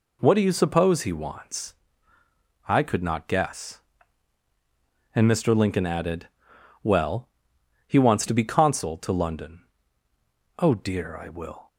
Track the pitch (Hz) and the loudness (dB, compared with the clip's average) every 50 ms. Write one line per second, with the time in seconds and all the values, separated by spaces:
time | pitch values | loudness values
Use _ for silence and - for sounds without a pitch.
0 | _ _ _ _ - 143 196 214 196 190 175 - 185 160 - 170 185 190 180 - | _ _ _ _ 4 4 4 6 2 2 2 2 0 2 2 2 4 4 2 0
1 | - 95 85 78 76 73 - - - _ - - - - _ _ _ _ _ _ | -2 -6 -6 -6 -8 -10 -12 -14 -16 _ -12 -12 -12 -14 _ _ _ _ _ _
2 | _ _ _ _ _ _ _ _ _ _ _ _ _ - 101 127 151 - - 90 | _ _ _ _ _ _ _ _ _ _ _ _ _ -2 0 0 0 0 -4 -4
3 | 90 85 80 78 _ - 92 92 85 - - - - - - _ _ _ _ _ | -2 -4 -4 -6 _ -4 -2 -2 -2 -4 -8 -16 -16 -18 -18 _ _ _ _ _
4 | _ _ _ _ _ _ _ _ _ _ _ _ _ _ _ _ _ _ _ _ | _ _ _ _ _ _ _ _ _ _ _ _ _ _ _ _ _ _ _ _
5 | _ _ _ 120 110 113 113 - - 120 113 110 107 104 98 104 92 87 85 85 | _ _ _ 2 4 4 4 2 2 0 2 2 2 2 0 -2 -2 -2 -4 -4
6 | 85 85 82 82 - - _ _ _ _ - - - _ _ _ _ 113 98 85 | -4 -4 -6 -8 -10 -18 _ _ _ _ -20 -20 -20 _ _ _ _ 2 2 2
7 | 78 76 90 120 - _ _ _ _ _ _ _ _ _ _ _ _ _ - 139 | 2 -2 -6 -8 -10 _ _ _ _ _ _ _ _ _ _ _ _ _ 2 4
8 | 131 120 110 104 - - 117 113 113 - - - 156 151 - - - 82 80 - | 6 6 4 2 0 -2 0 0 0 0 2 2 2 2 2 -2 -6 -8 -8 -8
9 | - - 95 87 85 80 80 76 78 76 82 85 _ _ _ _ _ _ _ _ | -6 -4 -2 -2 -2 -2 -4 -8 -12 -14 -16 -20 _ _ _ _ _ _ _ _
10 | _ _ _ _ _ _ _ _ _ _ _ - 180 165 123 92 _ 98 92 90 | _ _ _ _ _ _ _ _ _ _ _ 0 2 2 2 2 _ -6 -6 -6
11 | 85 82 82 87 - 90 82 85 80 - - - - _ _ | -6 -8 -12 -14 -14 -14 -12 -12 -12 -12 -14 -18 -20 _ _